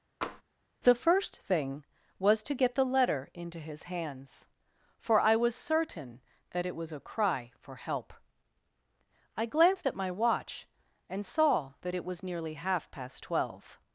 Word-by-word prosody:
The 245 0 +8
first 340 +10 +2
thing 145 -6 -1 0.3
was 210 +3 +5
to 285 - -2
get 250 -2 +2
the 265 -1 +4
letter 255 - +2
into 170 -1 -8
his 155 0 -9
hands, 155 -7 -7 0.5
for 220 -2 +4
I 220 +1 +6
was 235 0 +2
certain 185 - -2 0.3
that 175 0 -2
it 180 - -3
was 165 0 -6
a 150 - -6
cry 145 - -1
for 135 -1 -13
help. - - -5 1.2
I 225 - +1
glanced 335 +7 +4
at 270 - +1
my 190 -1 -2
watch 225 +5 0 0.4
and 200 +2 -4
saw 290 - +2
that 180 0 -3
it 180 - -3
was 180 0 -6
nearly 165 -4 -4
half 180 +2 -2
past 130 -1 -10
twelve. - - -3
180 Hz, 155 wpm, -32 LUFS, 155-240 Hz, 1.2 s, The